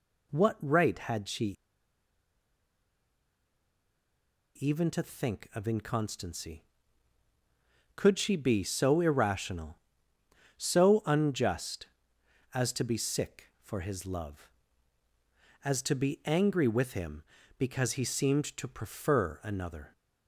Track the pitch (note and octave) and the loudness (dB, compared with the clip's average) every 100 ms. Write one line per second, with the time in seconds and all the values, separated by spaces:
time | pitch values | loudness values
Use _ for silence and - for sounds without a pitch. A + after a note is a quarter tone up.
0 | _ _ _ C#3+ G#3+ - C#3+ D#3+ D3+ F2 | _ _ _ 2 2 2 2 4 4 0
1 | - A2+ G2+ - G#2+ F#2+ _ _ _ _ | -4 -4 -4 -4 -4 -4 _ _ _ _
2 | _ _ _ _ _ _ _ _ _ _ | _ _ _ _ _ _ _ _ _ _
3 | _ _ _ _ _ _ _ _ _ _ | _ _ _ _ _ _ _ _ _ _
4 | _ _ _ _ _ - C#3 D3+ E3+ - | _ _ _ _ _ -4 -2 0 0 -2
5 | D3+ - C3 F#2+ - A2+ G#2 A2+ - A#2 | -6 -4 -4 -4 -8 -6 -4 -4 -2 -4
6 | G#2+ - F2+ - E2+ D#2 _ _ _ _ | -4 -8 -10 -10 -12 -14 _ _ _ _
7 | _ _ _ _ _ _ _ _ _ - | _ _ _ _ _ _ _ _ _ 4
8 | G3 F#3+ - F#3 C3 G#2+ F2 - C3+ D#3+ | 4 4 -2 0 2 2 0 2 4 4
9 | E3+ C3+ G#2 F#2+ - F2 D#2 - _ _ | 4 2 2 0 -6 -8 -8 -14 _ _
10 | _ _ _ _ _ _ - F3 F#3 G#3+ | _ _ _ _ _ _ 0 6 6 6
11 | - D3+ D3+ B2+ A2+ E2+ - - - _ | 4 2 2 2 0 0 -8 -12 -16 _
12 | _ _ _ _ _ C3 B2 - B2 A2 | _ _ _ _ _ -2 -2 -2 -2 -2
13 | - - G#2 - - _ - G#2 F2+ F#2 | -2 -4 -4 -8 -20 _ -8 -6 -4 -6
14 | F#2+ F2+ D2+ C#2+ - _ _ _ _ _ | -6 -6 -8 -14 -20 _ _ _ _ _
15 | _ _ _ _ _ _ C#3 C3 - C#3 | _ _ _ _ _ _ -2 -2 0 0
16 | C#3 - - E3 G3+ F#3 C3 A2 C3 - | 0 -2 0 2 4 4 2 2 -2 -4
17 | E2 D2+ - - _ _ B2+ C3 A#2+ - | -6 -10 -16 -20 _ _ -4 0 -2 -2
18 | A#2+ - C#3 C#3+ D3 - B2 - G#2+ - | -4 0 2 2 -2 -8 -12 -10 -12 -6
19 | - C#3 F2 D2 G#2 G2+ F2 D#2+ D2 _ | 2 2 2 -4 -6 -6 -6 -10 -16 _
20 | _ _ | _ _